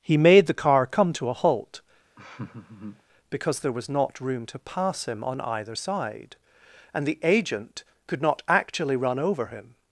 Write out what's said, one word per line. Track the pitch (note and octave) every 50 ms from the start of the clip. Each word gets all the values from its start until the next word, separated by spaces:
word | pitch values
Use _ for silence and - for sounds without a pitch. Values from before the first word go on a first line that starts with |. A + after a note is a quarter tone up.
He | _ - D#3+
made | D3+ D3+ E3+ F#3 G3+ F3
the | D3 D#3
car | - - D3 C#3 C3+ B2+
come | - - - G3+ F3 D3+
to | - C3 A#2+
a | B2+
halt, | - - E3+ C3+ G#2 - _ - - _ _ _ _ _ _ _ - - - - - A2 - - A#2 - _ A2+ G2+ G#2 G#2 G2+ _ _ _ _ _ _ _
because | - C#3 - E3 C#3 -
there | - C#3+
was | A#2 A#2+ A#2 -
not | C#3 C#3+ C3+ - _ -
room | B2+ C3 C3 A#2+ A2+
to | - -
pass | C3 _ - - F#3 F#3 F#3+ - - -
him | - A2+ G#2+ A#2+
on | B2+ C3 C3+
either | - A#2+ A2+ G#2+ G#2+ G#2+ A2+
side, | - - F#3 G3 F#3+ C3+ G#2+ G#2+ A2 - _ - _ _ _ _ _ _ - - - - _ -
and | - C#3+
the | C#3 D#3+ _
agent | - D#3+ F#3+ A#3 F3+ - A#2+ G2+ A2 - _ - - _ _ _ _
could | - F3 C3
not | D3 D#3 - - - -
actually | E3+ G3 - - - - D#3+ C#3 C3+
run | B2 C3 B2+ B2+ C3+
over | D3 F#3+ G3+ - A2+
him. | G#2+ A#2 G#2+ G2+ A2+ B2 _ _ _